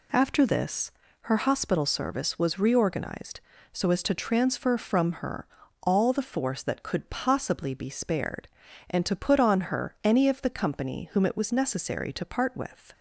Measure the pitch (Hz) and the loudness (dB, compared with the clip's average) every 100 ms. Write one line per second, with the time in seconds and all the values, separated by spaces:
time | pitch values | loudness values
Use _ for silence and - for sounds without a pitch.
0 | _ 262 269 - 262 120 135 - - _ | _ 2 2 4 4 2 0 -6 -10 _
1 | _ _ - 220 - 269 - 175 143 - | _ _ 0 2 2 0 0 0 0 -2
2 | - - 160 - 170 175 214 247 202 - | -4 -4 -6 0 -2 2 2 4 2 -2
3 | - 50 - - _ - _ - 175 180 | -8 -10 -12 -16 _ -20 _ -2 0 2
4 | - 180 - 233 254 - 262 240 - 190 | 0 -4 0 2 2 0 0 -2 0 0
5 | 170 165 - - - _ - _ - 190 | 0 -2 -6 -8 -10 _ -20 _ 0 2
6 | 240 254 254 170 131 131 - - - 165 | 2 0 -2 -4 -2 -4 -6 -6 -4 -6
7 | - - - 269 - - 139 135 135 - | -6 -4 0 0 0 -4 -4 -6 -10 -10
8 | - 156 50 - - _ - - - 180 | -4 -2 -2 -6 -12 _ -20 -20 -2 -2
9 | 175 196 - 277 233 190 165 127 127 _ | 0 -2 4 4 6 4 2 -4 -4 _
10 | 208 240 269 262 165 - 156 139 131 - | 4 6 4 2 -4 0 -2 -2 -6 -6
11 | 170 202 190 - 214 240 269 185 - - | -2 0 2 0 -2 0 -2 -4 -6 -4
12 | - - 175 - 254 - - - - - | -6 -6 -6 -2 -2 -4 -10 -12 -20 -20